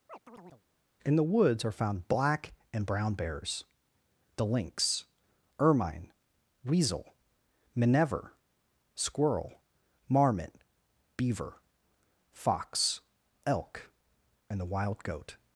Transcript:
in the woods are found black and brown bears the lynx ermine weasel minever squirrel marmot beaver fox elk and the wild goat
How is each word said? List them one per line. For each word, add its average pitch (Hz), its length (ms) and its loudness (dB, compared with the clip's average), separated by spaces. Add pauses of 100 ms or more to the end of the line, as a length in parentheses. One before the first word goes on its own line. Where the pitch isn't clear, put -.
(1040)
in 143 120 2
the 156 80 4
woods 160 420 4
are 110 60 0
found 101 380 -2
black 143 440 0 (220)
and 107 100 -2
brown 104 300 -2
bears 80 500 -6 (720)
the 117 80 0
lynx - 600 -2 (520)
ermine 95 540 2 (540)
weasel 127 480 0 (640)
minever 123 560 2 (640)
squirrel - 580 -2 (560)
marmot 127 460 2 (600)
beaver 120 460 -4 (720)
fox - 680 -2 (460)
elk - 460 -4 (580)
and 101 100 -4
the 90 60 -2
wild 98 380 -4
goat 78 340 -10 (180)